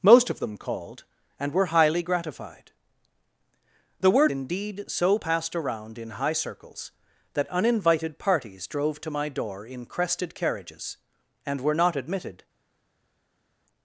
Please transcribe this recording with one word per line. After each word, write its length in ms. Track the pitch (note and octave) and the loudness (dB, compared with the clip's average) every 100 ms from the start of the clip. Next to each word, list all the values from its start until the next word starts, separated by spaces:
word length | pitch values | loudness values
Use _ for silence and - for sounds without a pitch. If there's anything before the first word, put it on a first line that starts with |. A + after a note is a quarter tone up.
Most 260 | F#3+ A#3+ - | 10 8 8
of 100 | D#3 | -4
them 180 | A2+ G#2+ | -4 -6
called, 460 | - G#2 F2 B2+ _ _ _ _ | -6 -6 -6 -14 _ _ _ _
and 140 | C#3+ | -2
were 140 | D#3 F3+ | 0 2
highly 340 | E3 D#3 E3+ | 4 4 2
gratified. 720 | F3 F3+ E3 - G2+ - - _ _ _ _ _ _ _ _ _ _ _ _ _ | -2 -2 -4 -10 -14 -14 -20 _ _ _ _ _ _ _ _ _ _ _ _ _
The 120 | F#3+ | 4
word 200 | A3+ D4+ | 6 4
indeed 560 | C3+ C3 F#3 G#3 F#3+ - | 2 -4 -4 -4 -8 -8
so 300 | - F3+ | 0 2
passed 400 | G#3 E3+ E3 - | 2 0 -2 -2
around 420 | E3+ C#3 A2+ A2 A2+ | -4 -4 -6 -8 -10
in 140 | A2+ | -10
high 220 | G#2+ C#3 | -4 -2
circles, 580 | D#3 A#2+ G#2 D#2+ D2 - _ _ _ _ | -2 -6 -10 -16 -16 -16 _ _ _ _
that 180 | - C#3+ | -4 -2
uninvited 680 | F3+ A3 A#3 E3+ E3 D#3+ D3 | 0 2 4 4 2 0 -4
parties 480 | - E3 G#2+ F#2+ - | 0 0 -2 -14 -8
drove 340 | D3 D3 D3 | -2 -2 -4
to 100 | D#3+ | -6
my 180 | D3 D3 | -6 -4
door 360 | C#3 A2+ G2 | -4 -6 -6
in 200 | A2 B2+ | -10 -12
crested 500 | A#2+ - F3 - E3+ | -8 -4 -2 -2 -6
carriages, 600 | - E3 A2 F#2 D#2+ - - _ _ _ _ | -2 -2 -2 -8 -14 -14 -14 _ _ _ _
and 160 | - C#3+ | -6 -2
were 140 | C#3 | 0
not 220 | D#3 F3 D3 | 2 2 2
admitted. 460 | B2+ F#3 A2+ F2 _ _ _ _ _ _ _ _ _ _ _ _ _ _ | -4 -6 -6 -12 _ _ _ _ _ _ _ _ _ _ _ _ _ _